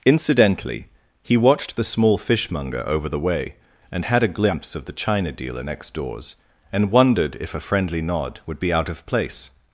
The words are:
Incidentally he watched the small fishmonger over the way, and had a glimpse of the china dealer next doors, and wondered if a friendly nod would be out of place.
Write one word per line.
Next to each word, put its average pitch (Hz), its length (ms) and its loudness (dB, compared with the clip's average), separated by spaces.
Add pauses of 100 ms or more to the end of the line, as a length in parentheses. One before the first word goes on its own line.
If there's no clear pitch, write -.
Incidentally 117 800 4 (340)
he 120 160 2
watched 127 380 4
the 117 80 -2
small 110 340 4
fishmonger 69 720 -2
over 76 200 0
the 73 120 -2
way, 78 340 -2 (380)
and 90 140 -4
had 120 200 2
a 110 40 0
glimpse 90 480 -2
of 69 100 -10
the 87 60 -12
china 98 400 -2
dealer 62 300 -8
next 73 320 -10
doors, 62 420 -8 (360)
and 101 200 0
wondered 110 480 4
if - 140 -6
a 80 60 -4
friendly 85 420 -2
nod 80 440 -4
would 78 140 -8
be 87 120 0
out 82 160 0
of 85 180 -10
place. - 440 -4 (240)